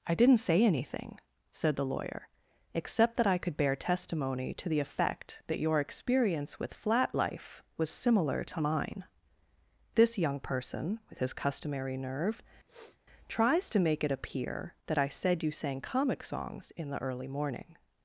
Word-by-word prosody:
"I 170 - +2
didn't 245 +4 +8
say 195 0 +5
anything," 150 - -1 0.3
said 155 -3 0
the 140 - -1
lawyer, 135 0 -5 0.5
"except 230 0 +2
that 235 -3 +4
I 185 -2 +4
could 175 -3 -4
bear 140 -2 +2
testimony 140 -6 -1
to - - -6
the 155 -3 +2
effect 145 - -3
that - - -2
your 155 0 +2
experience 175 - 0
with - - -5
flat 230 +4 +1
life - - -3 0.2
was 160 -1 0
similar 200 - +2
to 165 - -2
mine. 155 +5 -1 0.9
This 230 0 +7
young 145 -7 0
person, 140 - -2
with - - -17
his 130 0 -1
customary 135 -2 -3
nerve, 150 - -3 0.9
tries 270 - +3
to 210 - +3
make 155 -3 +2
it 145 - +2
appear 135 +4 -5
that 155 -2 +1
I 140 - +3
said 180 +4 +1
you 155 - +1
sang 140 -3 -3
comic 265 +2 0
songs - - -6
in 150 -4 -6
the - - -4
early 130 0 -4
morning." 140 -2 -5
155 Hz, 165 wpm, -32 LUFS, 140-205 Hz, 0.9 s, didn't